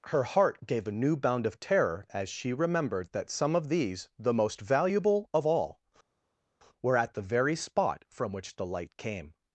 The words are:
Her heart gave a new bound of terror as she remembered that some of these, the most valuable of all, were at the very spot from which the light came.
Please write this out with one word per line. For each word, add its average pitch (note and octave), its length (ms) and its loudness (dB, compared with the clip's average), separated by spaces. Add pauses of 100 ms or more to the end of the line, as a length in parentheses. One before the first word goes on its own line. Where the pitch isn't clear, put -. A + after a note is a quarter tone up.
Her C#3+ 160 2
heart F3 420 2
gave A2 220 -2
a G#2 100 -4
new C#3 180 2
bound B2 300 0
of G#2+ 140 -2
terror G2+ 500 0
as G2 180 -4
she - 260 -6
remembered C#3+ 580 -2
that G2 180 -4
some D3+ 260 0
of E3 120 0
these, B2+ 500 -2
the A#2 160 2
most G#2+ 260 2
valuable F#3+ 720 2
of D#3 140 2
all, D#3 340 0 (1040)
were B2 140 4
at A#2 180 0
the G#2 100 -6
very B2 300 2
spot D3+ 560 -2
from A2+ 200 -6
which G2 260 -10
the F#2+ 100 -4
light F2+ 280 -6
came. F#2 380 -10 (220)